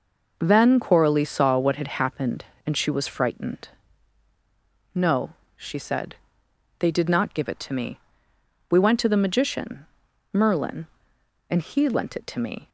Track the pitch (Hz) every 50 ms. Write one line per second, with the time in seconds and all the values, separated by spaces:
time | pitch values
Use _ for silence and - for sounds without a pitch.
0 | _ _ _ _ _ _ _ _ 170 165 202 220 226 247 262 247 - - 180 165
1 | 160 151 151 151 147 - - - 143 135 131 131 131 139 135 - 143 143 - -
2 | 131 131 _ - 139 120 120 - - - _ _ _ 156 151 - - - 139 139
3 | 139 - - - 131 120 - - - 127 - - - - - _ _ _ _ _
4 | _ _ _ _ _ _ _ _ _ _ _ _ _ _ _ _ _ _ _ 180
5 | 180 170 143 127 127 - - _ _ _ _ _ - - - 143 - - 131 131
6 | - - - _ _ _ _ _ _ _ _ _ _ _ _ _ - 170 160 175
7 | 170 160 175 175 208 180 - 160 139 - - _ - - 139 127 120 120 - _
8 | _ _ _ _ _ _ _ _ _ _ _ _ _ _ 175 180 185 214 233 226
9 | - 220 208 202 196 190 185 247 277 - - - - - - 139 143 _ _ _
10 | _ _ _ _ _ _ - 196 220 220 196 147 135 - - 160 165 _ _ _
11 | _ _ _ _ _ _ _ _ _ _ 175 180 156 - - 277 294 277 220 123
12 | 90 - - - - - - 123 117 107 - - - _